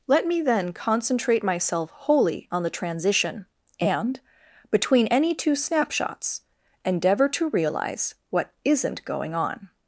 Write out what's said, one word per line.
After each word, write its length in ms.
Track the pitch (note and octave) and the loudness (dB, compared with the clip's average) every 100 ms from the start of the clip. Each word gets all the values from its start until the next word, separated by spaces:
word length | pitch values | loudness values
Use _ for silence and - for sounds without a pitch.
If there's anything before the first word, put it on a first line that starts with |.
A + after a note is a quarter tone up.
| - | 4
Let 180 | D4 | 2
me 160 | E4+ E4+ | 2 0
then 320 | D4+ A3 F3+ | 2 0 0
concentrate 680 | F3 - A3+ - B3+ - A3+ | -4 0 0 0 -2 2 2
myself 460 | G3+ F3 - E3+ D#3+ | 2 -2 -2 -2 -4
wholly 560 | - - D4 F#3 - - | -6 2 4 4 0 -6
on 120 | F3+ | -4
the 60 | E3+ | -4
transition, 760 | - F3 E3 F3+ G3+ E3+ - - _ _ _ | -4 -6 -2 0 0 -2 -6 -16 _ _ _
and, 400 | G3 D#3 A3+ C4 _ _ _ _ _ | 0 0 -2 -6 _ _ _ _ _
between 360 | G#3 - B3+ | 0 4 4
any 300 | A3 C4 D#4+ | 4 2 2
two 200 | E4 D#4 | 0 0
snapshots, 880 | C#4 - D#4+ - - - - - - _ _ _ _ | 0 0 0 0 -2 -4 -6 -10 -10 _ _ _ _
endeavor 440 | F#3 F3 F#3 G3+ C#4 | -2 2 2 4 2
to 200 | - D#4+ | 2 0
realize 640 | A3 D#3 - - F#2+ - - _ | 0 0 -2 -6 -6 -8 -10 _
what 200 | F3+ - _ | -4 -4 _
isn't 400 | - - - F#3 | 0 0 0 -6
going 300 | - C#3 D3 | -6 -6 -4
on. 340 | E3 D3+ - F#3+ _ | -4 -4 -6 -14 _